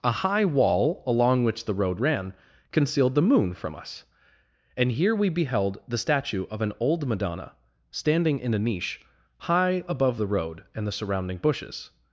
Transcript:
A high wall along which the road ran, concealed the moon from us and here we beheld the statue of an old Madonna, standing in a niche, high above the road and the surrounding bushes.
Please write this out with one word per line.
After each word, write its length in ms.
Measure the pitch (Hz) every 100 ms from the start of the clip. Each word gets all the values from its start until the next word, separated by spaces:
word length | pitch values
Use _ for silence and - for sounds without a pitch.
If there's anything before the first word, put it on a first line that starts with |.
A 200 | 123 113
high 220 | 190 208
wall 580 | 202 139 101 90 131 185
along 380 | - 117 120 127
which 220 | 120 -
the 100 | -
road 240 | 98 95 92
ran, 340 | 135 131 95 - _ _ _
concealed 420 | - 139 - 131
the 80 | 135
moon 320 | 185 262 92
from 220 | 87 82
us 300 | 76 - - _ _ _ _ _ _ _ -
and 160 | 123
here 200 | 120 196
we 140 | 220 202
beheld 520 | 165 139 117 98 98
the 120 | - 117
statue 480 | - 143 - 95 92
of 120 | 107
an 100 | 107 -
old 260 | 123 170
Madonna, 500 | 139 104 95 85 - _ _ _ _
standing 480 | - 151 160 165 139
in 140 | 120
a 60 | 107
niche, 460 | 113 92 - - _ _ _ _
high 440 | - 175 185 185
above 360 | 180 135 131 117
the 80 | 101
road 360 | 101 82 82 -
and 120 | 110 104
the 60 |
surrounding 460 | - 101 98 92 90
bushes. 520 | 151 143 - - - _ _